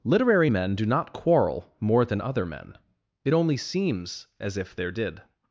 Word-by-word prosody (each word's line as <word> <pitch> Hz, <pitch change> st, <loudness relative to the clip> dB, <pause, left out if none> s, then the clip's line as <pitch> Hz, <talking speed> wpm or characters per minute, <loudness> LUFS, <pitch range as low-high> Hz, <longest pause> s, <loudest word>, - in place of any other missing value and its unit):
Literary 205 Hz, -11 st, +5 dB
men 100 Hz, -4 st, +1 dB
do 110 Hz, 0 st, -1 dB
not 130 Hz, -, 0 dB
quarrel 170 Hz, -2 st, +1 dB
more 115 Hz, +3 st, +4 dB
than 105 Hz, -3 st, -3 dB
other 120 Hz, -6 st, -3 dB
men 75 Hz, -6 st, -13 dB, 0.5 s
it 140 Hz, +4 st, +3 dB
only 165 Hz, -3 st, +3 dB
seems 120 Hz, -, -3 dB
as 100 Hz, 0 st, -6 dB
if 95 Hz, -2 st, -6 dB
there 90 Hz, 0 st, -5 dB
did. 115 Hz, +5 st, -5 dB
115 Hz, 175 wpm, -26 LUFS, 95-160 Hz, 0.5 s, Literary